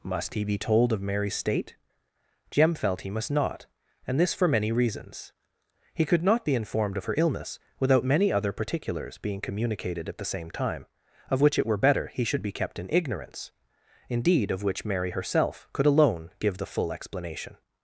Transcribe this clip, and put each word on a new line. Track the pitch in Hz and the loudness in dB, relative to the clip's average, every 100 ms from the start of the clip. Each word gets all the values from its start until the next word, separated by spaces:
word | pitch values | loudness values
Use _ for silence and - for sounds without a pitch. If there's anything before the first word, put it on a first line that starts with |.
Must | 95 95 - | -4 -4 -4
he | 107 | -4
be | 104 104 | -2 -2
told | - 110 120 | 2 4 4
of | 107 | 0
Mary's | 98 101 104 | -2 -2 -2
state? | - - 107 - - _ _ _ _ _ _ _ | -4 -2 -2 -4 -16 _ _ _ _ _ _ _
Jem | - 160 | 2 4
felt | 160 101 92 | 4 -2 -2
he | 95 | -4
must | 107 - | -4 -2
not; | 147 110 - - _ _ _ - | 0 0 -4 -16 _ _ _ -2
and | 131 | 0
this | 175 | 0
for | - 175 | 2 2
many | 120 107 | 2 2
reasons. | 113 120 - 98 - - _ _ _ _ _ _ | 2 2 0 -12 -14 -16 _ _ _ _ _ _
He | - | -2
could | 156 170 | 2 4
not | 180 233 | 4 2
be | - | 2
informed | 127 107 113 104 98 | 0 0 0 0 0
of | |
her | - - | -2 2
illness | 165 90 73 - _ _ | 2 0 -6 -12 _ _
without | 131 131 | 4 4
many | 127 151 196 | 4 2 2
other | 101 101 | 2 0
particulars | - 110 165 - 85 65 - | -2 -4 -4 -2 -4 -6 -6
being | 104 98 | -6 -4
communicated | - 101 117 107 92 85 80 | -4 -2 -2 -2 -4 -4 -6
at | - | -6
the | |
same | 98 92 82 | -6 -6 -6
time, | - 127 78 65 _ _ _ - | -4 -4 -4 -10 _ _ _ -4
of | 135 | 4
which | 143 - | 4 4
it | 113 | 0
were | 101 | 2
better | 135 92 71 | 2 2 -2
he | - | -4
should | 117 127 | -2 -2
be | 101 | -4
kept | - 95 - | -4 -6 -4
in | 90 | -2
ignorance; | 175 156 87 64 - - _ _ _ _ _ _ | 0 0 -6 -8 -14 -16 _ _ _ _ _ _
indeed, | 120 131 170 98 | 0 4 4 2
of | 95 | 0
which | 101 - 107 | -2 -2 -2
Mary | 95 90 | -2 -2
herself | 90 - 165 110 - - | -4 -2 0 0 -4 -10
could | - 143 | 0 4
alone | 143 143 85 82 _ | 6 4 2 -8 _
give | 104 92 | -2 -2
the | 92 | -4
full | - 85 | -2 -2
explanation. | 80 - 92 87 78 - - _ _ | -4 -8 -8 -6 -8 -12 -16 _ _